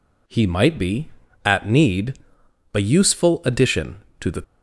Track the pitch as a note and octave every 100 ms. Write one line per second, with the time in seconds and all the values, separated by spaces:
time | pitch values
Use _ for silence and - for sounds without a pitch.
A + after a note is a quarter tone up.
0 | _ _ _ - G#2 F2 C3+ D3+ F2+ A2
1 | D#3+ - _ _ G#2 G2 G2+ B2 D3 F#2
2 | A#2 C3 _ _ _ _ _ G#2+ G2+ D#3+
3 | G3 - F3 E3 C3+ A#2+ C3 - B1+ G2
4 | _ _ F#2+ D#2+ - _